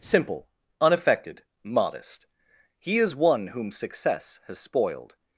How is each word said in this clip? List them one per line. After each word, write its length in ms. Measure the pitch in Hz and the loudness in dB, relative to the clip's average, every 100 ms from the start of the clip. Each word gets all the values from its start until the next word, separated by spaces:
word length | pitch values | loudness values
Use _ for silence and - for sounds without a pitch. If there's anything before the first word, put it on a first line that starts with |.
Simple, 440 | - 196 143 80 - _ _ _ | 4 2 2 -8 -10 _ _ _
unaffected, 600 | 160 170 156 113 85 - _ _ | 4 4 4 2 -2 -16 _ _
modest, 640 | 101 120 90 67 - - _ _ _ _ _ _ | -2 0 0 -4 -14 -20 _ _ _ _ _ _
he 180 | 170 226 | -4 0
is 180 | 220 | 0
one 340 | 139 165 127 92 | 2 2 2 -2
whom 260 | 120 107 | -8 -8
success 640 | - 110 - 156 98 - - - | -8 -8 -4 -2 -2 -6 -14 -10
has 100 | 92 | -10
spoiled. 600 | - 135 98 69 62 _ _ | -2 0 0 -4 -14 _ _